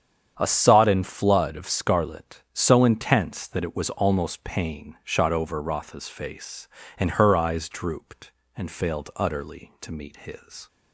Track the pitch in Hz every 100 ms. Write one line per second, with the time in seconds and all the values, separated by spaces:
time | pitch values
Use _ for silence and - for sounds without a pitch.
0 | _ _ _ - - - - 107 110 95
1 | 90 - 101 98 76 78 - - - 90
2 | 76 78 _ - _ - - 123 123 110
3 | - 123 78 - - 92 85 - 85 -
4 | 101 95 85 - - - 82 78 - -
5 | - - 85 82 80 78 76 76 - 73
6 | - - 71 - - - - - - -
7 | 90 - 107 90 82 82 - - 90 78
8 | _ - - _ _ - 87 - 87 78
9 | 71 - 92 73 76 - - _ - 80
10 | 71 - - 73 _ - - _ _